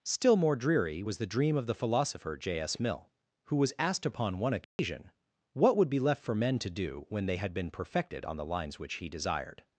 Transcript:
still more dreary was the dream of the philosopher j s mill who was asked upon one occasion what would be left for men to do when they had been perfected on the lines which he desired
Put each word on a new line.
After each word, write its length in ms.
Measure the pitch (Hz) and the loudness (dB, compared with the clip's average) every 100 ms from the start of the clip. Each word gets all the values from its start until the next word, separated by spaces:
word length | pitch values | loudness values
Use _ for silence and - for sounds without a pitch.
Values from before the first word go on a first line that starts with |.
still 300 | - - 254 | -6 2 4
more 200 | 208 160 | 6 6
dreary 480 | 135 131 160 85 78 | 4 4 4 2 -2
was 160 | 104 95 | -4 -2
the 100 | 104 | -2
dream 300 | 110 151 147 | 2 4 2
of 100 | 117 | 0
the 80 | |
philosopher 600 | 113 120 120 143 - 80 76 | -2 2 2 0 -4 -8 -4
j 240 | 95 82 | -2 -2
s 180 | 78 - | -2 -2
mill 320 | 117 80 - _ _ _ - | -2 -4 -10 _ _ _ -2
who 100 | 147 | 2
was 160 | 135 - | 2 2
asked 300 | 165 - 147 | -2 -2 -4
upon 320 | - 107 92 | -2 -2 0
one 140 | 123 | 0
occasion 580 | 110 - - 110 73 - _ _ _ _ | -2 -4 -4 -4 -6 -12 _ _ _ _
what 220 | 127 220 | 4 4
would 140 | 208 160 | 6 2
be 100 | 135 | 2
left 220 | 139 143 | 2 0
for 140 | - | -2
men 240 | 107 120 131 | 0 2 0
to 100 | 101 | -2
do 380 | 87 85 69 - | -4 -4 -4 -6
when 160 | 107 | -4
they 120 | 95 | -2
had 180 | 92 92 | -2 -2
been 180 | 90 85 | -4 -6
perfected 540 | - 90 - - 67 | -6 -4 -4 -4 -8
on 100 | - | -6
the 100 | 78 | -6
lines 320 | 76 87 76 - | -4 -4 -4 -8
which 180 | 73 | -10
he 120 | - 85 | -8 -8
desired 560 | 80 90 76 67 - _ | -4 -2 -2 -4 -14 _